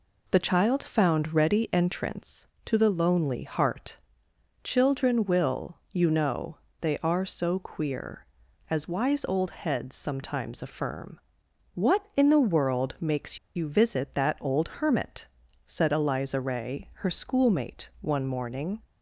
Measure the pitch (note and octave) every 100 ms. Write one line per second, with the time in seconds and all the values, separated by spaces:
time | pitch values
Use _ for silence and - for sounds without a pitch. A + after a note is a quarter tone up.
0 | _ _ _ F#3 - F3+ G#3+ C4+ - -
1 | F3+ D#3+ D#3 D#3 D#3 G#3 A#3 F3 F3 -
2 | B1+ - - - - _ - G#3+ A3 E3+
3 | E3+ F3+ D3+ B2+ C3 - C#3 - - -
4 | _ _ _ _ _ _ - B3 C4 C4+
5 | B3+ A#3+ G3 F3+ C#3+ - D#2 - _ F3
6 | E3+ D#3 D3 F#2 - - _ _ D#3+ D3
7 | E3 F3 F#3+ - F3 F#3 - - D3+ B2+
8 | - - _ _ _ _ _ D#3 - F3
9 | B3+ C#4+ - F#3+ F#3 - E3+ C3 B2+ -
10 | - C3+ - C#3 A#2+ A#2 C3 - C3 D#2
11 | - - _ _ _ _ _ - G#3+ G4+
12 | - - C#4+ D4+ A#3+ E3 C3+ B2+ C3 -
13 | D#3+ D3+ - - _ F3 D#3 D#3+ A3+ C3+
14 | C#3 - C#3 - C#3 C3+ E3 - D#4 G#3+
15 | - - - _ _ _ - - D#3+ D#3
16 | D3+ C3 C3+ C3+ B2+ B2 A#2 C3+ - -
17 | F#3 - - B3+ B3+ E3+ A#2 - - -
18 | D#3+ C#3+ C3+ B2+ A#2+ C3 D#3+ A3 _ _